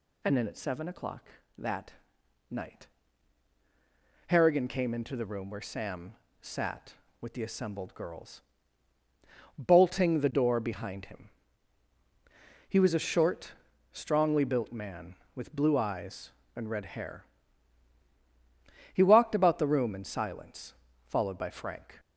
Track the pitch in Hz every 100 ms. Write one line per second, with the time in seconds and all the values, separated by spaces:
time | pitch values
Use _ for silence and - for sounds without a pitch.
0 | _ _ 202 131 113 - 151 131 160 -
1 | 104 92 - - _ - 120 98 - -
2 | _ _ _ _ _ 120 80 - - _
3 | _ _ _ _ _ _ _ _ _ _
4 | _ _ - 175 160 143 123 135 127 117
5 | 113 127 101 101 95 101 - 135 107 90
6 | 90 113 _ _ - - 101 - - -
7 | _ _ 147 - 110 - 113 101 95 -
8 | 92 82 - - _ _ _ _ _ _
9 | _ _ _ - - - 127 180 180 -
10 | 175 160 135 135 123 117 117 - 104 98
11 | - - 98 _ _ _ _ _ _ _
12 | _ _ _ - - - _ 190 185 156
13 | - 180 165 - - - _ _ _ -
14 | - 151 156 151 131 123 110 120 104 85
15 | 85 90 _ - 120 143 151 139 107 90
16 | 95 - - _ _ - 110 110 98 123
17 | 92 - - _ _ _ _ _ _ _
18 | _ _ _ _ _ _ - - - -
19 | 185 214 233 202 180 - 147 147 120 98
20 | 98 135 107 87 82 - - - _ _
21 | _ 131 101 92 90 - 104 85 - -
22 | _